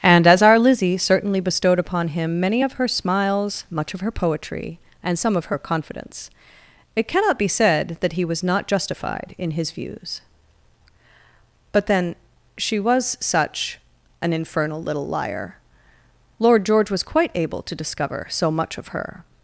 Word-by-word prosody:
And 175 -2 +8
as 175 +3 +9
our 215 +1 +10
Lizzie 230 -7 +4
certainly 190 +1 +2
bestowed 180 0 +2
upon 175 -1 -2
him 165 +1 -3
many 210 +8 +2
of 270 -1 -1
her 255 -1 -1
smiles, 200 +1 0
much 155 +2 -5
of 190 - -8
her 220 +4 -3
poetry, 165 -2 -4 0.2
and 175 -1 -1
some 220 +2 +1
of 170 - -2
her - - -3
confidence, 160 +1 -7 0.7
it 225 0 0
cannot 385 +2 +2
be 205 - +1
said 170 -3 +2
that 180 -3 -1
he 180 +1 -1
was 165 0 -3
not 185 +2 0
justified 195 -1 -4
in 175 -3 -4
his 160 0 -3
views. 165 - -10 1.5
But 205 -1 +2
then 180 -4 +1 0.4
she 215 -2 -1
was 245 +3 +1
such - - -1 0.4
"an 170 0 0
infernal 160 -1 -3
little 145 -3 -4
liar." - - -6 0.8
Lord 230 -2 +5
George 215 0 +3
was 190 -3 0
quite 320 +1 +1
able 165 -3 -3
to 170 - -8
discover 150 -2 -5
so 165 -3 0
much 160 +1 -3
of - - -12
her. - - -9
180 Hz, 165 wpm, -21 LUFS, 165-205 Hz, 1.5 s, our